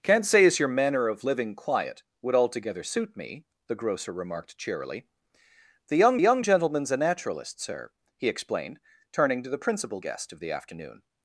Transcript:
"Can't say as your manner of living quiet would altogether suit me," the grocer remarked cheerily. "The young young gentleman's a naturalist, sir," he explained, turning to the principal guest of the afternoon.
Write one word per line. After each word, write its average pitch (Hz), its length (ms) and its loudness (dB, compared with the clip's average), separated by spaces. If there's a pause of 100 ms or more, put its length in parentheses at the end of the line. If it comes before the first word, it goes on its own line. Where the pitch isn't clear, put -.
"Can't 208 220 4
say 202 200 8
as 170 120 6
your 147 100 2
manner 131 400 2
of 107 160 -4
living 120 320 -2
quiet 98 480 -4 (180)
would 127 140 0
altogether 117 480 0
suit 226 320 -4
me," 95 300 -12 (220)
the 120 80 -2
grocer 101 360 -4
remarked 87 460 -8
cheerily. 76 500 -8 (800)
"The 151 80 2
young 240 240 6
young 240 220 4
gentleman's 156 480 2
a 135 60 2
naturalist, 127 640 -4
sir," 67 300 -10 (260)
he 123 120 -2
explained, 95 520 -6 (320)
turning 131 300 2
to 127 80 -12
the 139 80 -4
principal 127 420 -4
guest 85 340 -10
of 80 80 -18
the 80 120 -8
afternoon. 71 520 -10 (220)